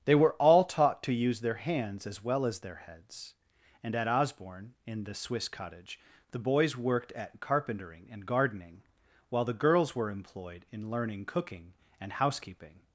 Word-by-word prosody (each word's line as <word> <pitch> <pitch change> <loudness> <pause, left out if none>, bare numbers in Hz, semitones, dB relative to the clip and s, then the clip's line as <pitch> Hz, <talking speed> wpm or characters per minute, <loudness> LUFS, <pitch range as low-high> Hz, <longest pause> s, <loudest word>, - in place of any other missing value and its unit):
They 145 - +7
were 155 +1 +6
all 165 +5 +8
taught 155 -5 +2
to 130 - -1
use 120 -1 0
their 115 -1 -1
hands 115 -7 -4
as 100 0 -10
well 130 +2 0
as 115 -6 -3
their 90 -2 -14
heads, 85 -1 -15 0.5
and 115 0 -5
at 115 -1 -1
Osborne, 115 -5 -2
in 110 -2 -8
the 105 0 -10
Swiss 115 +3 -4
cottage, 85 -2 -13 0.3
the 125 - -7
boys 140 +4 +2
worked 120 0 -2
at - - -11
carpentering 100 - -3
and 105 -3 -15
gardening, 100 -9 -1 0.5
while 120 0 0
the 125 - -2
girls 155 +5 +3
were 115 -4 -3
employed 90 -3 -13
in 110 -1 -10
learning 110 -4 -5
cooking 95 - -6 0.3
and 95 +1 -11
housekeeping. 95 - -3
115 Hz, 170 wpm, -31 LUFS, 95-130 Hz, 0.5 s, all